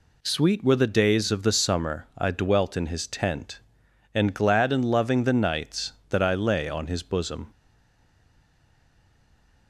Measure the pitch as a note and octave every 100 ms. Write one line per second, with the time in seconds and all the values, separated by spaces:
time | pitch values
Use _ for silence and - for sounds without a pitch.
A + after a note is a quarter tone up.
0 | _ _ - - D#3+ G#3 B2+ C3 B2 G#2
1 | G#2 A2 G#2+ G#2 G#2 - - F2 E2 D2+
2 | - - F#2+ F2+ F#2 G2+ F#2 F#2 E2 E2
3 | - - G2 D2 - - _ _ _ _
4 | _ A2 G#2 - G#2 G#2 B2+ C3+ A#2+ A#2
5 | A#2 B2+ A#2+ B2 G2 D#2 D#2 - - _
6 | _ G2 F#2 F#2 A2+ F#2+ D2 D2+ D#2 E2+
7 | - F#2 E2 D#2 E2+ _ _ _ _ _
8 | _ _ _ _ _ _ _ _ _ _
9 | _ _ _ _ _ _